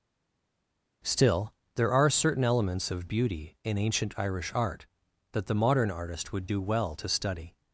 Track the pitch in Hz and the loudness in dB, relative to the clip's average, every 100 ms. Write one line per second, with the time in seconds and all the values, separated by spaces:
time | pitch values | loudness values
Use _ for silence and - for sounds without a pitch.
0 | _ _ _ _ _ _ _ _ _ _ | _ _ _ _ _ _ _ _ _ _
1 | - - 127 87 110 _ _ - 117 127 | -6 4 4 4 -2 _ _ -2 2 4
2 | 151 - 156 135 120 123 98 90 - 90 | 4 4 2 2 2 2 2 -2 -4 -6
3 | 85 107 120 82 78 _ 110 101 107 - | -2 0 0 -2 -10 _ -4 0 0 0
4 | 107 - 101 92 85 120 110 85 - _ | -4 -4 -4 -4 -4 -2 -2 -4 -16 _
5 | _ _ _ 110 - 104 113 139 110 85 | _ _ _ -4 0 2 4 4 2 -2
6 | 85 80 - 101 92 101 95 113 92 82 | -6 -8 -6 -6 -2 -2 0 0 -2 -6
7 | 98 - 104 85 82 _ _ | -6 -4 -4 -6 -10 _ _